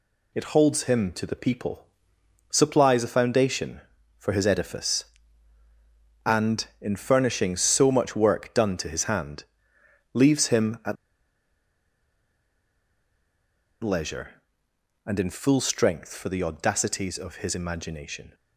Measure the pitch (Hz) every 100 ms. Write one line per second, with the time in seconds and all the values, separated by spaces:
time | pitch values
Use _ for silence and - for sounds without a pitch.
0 | _ _ _ 117 - 156 151 143 - 123
1 | 95 - 87 - 131 123 - - _ _
2 | _ _ _ _ _ - 147 151 139 123
3 | 117 127 123 127 131 - 69 76 _ _
4 | _ _ - 98 98 90 85 - - -
5 | - _ _ _ _ _ _ _ _ _
6 | _ _ 110 110 110 113 - _ 107 98
7 | - 131 127 - 98 90 - - 135 127
8 | - 107 107 92 - - 107 90 80 85
9 | - 104 71 73 - _ _ _ _ _
10 | _ 120 139 147 - 117 110 110 - -
11 | _ _ _ _ _ _ _ _ _ _
12 | _ _ _ _ _ _ _ _ _ _
13 | _ _ _ _ _ _ _ _ 110 90
14 | 78 65 - _ _ _ _ _ _ _
15 | - 101 92 - 143 135 - - 110 80
16 | - - 98 92 85 80 110 104 110 -
17 | 98 - 92 - 92 90 87 85 82 78
18 | 73 - 76 _ _